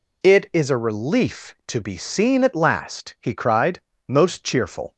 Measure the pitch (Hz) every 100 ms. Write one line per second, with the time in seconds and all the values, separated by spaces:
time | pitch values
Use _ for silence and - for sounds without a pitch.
0 | _ _ 185 196 - 165 135 127 113 107
1 | 120 247 139 - - _ - 120 101 92
2 | - - 233 262 262 160 160 92 - -
3 | - - - 104 123 110 151 180 _ _
4 | - 131 175 - - 135 98 - 60